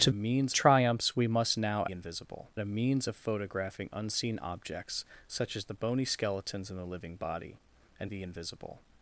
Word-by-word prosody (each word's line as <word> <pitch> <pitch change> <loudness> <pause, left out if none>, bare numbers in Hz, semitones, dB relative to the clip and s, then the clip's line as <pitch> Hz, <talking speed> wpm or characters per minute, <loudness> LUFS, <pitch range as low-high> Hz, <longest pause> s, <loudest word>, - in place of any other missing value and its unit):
To - - +10
means 125 +5 +1
triumphs 125 -5 +7
we 120 -2 +4
must 115 0 +4
now 105 -1 +1
invisible 90 -2 -10
a 105 - -2
means 125 +6 +1
of 115 - -3
photographing 100 -2 -4
unseen 110 +2 -1
objects, 90 0 -6 0.2
such - - -3
as 105 - -3
the 110 - -10
bony 120 +6 0
skeletons 100 -4 -2
in 95 - -9
the 90 - -8
living 90 -1 -9
body, - - -7 0.4
and 105 -1 -7
the 100 -1 -8
invisible. 85 -2 -10
105 Hz, 165 wpm, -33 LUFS, 95-115 Hz, 0.4 s, To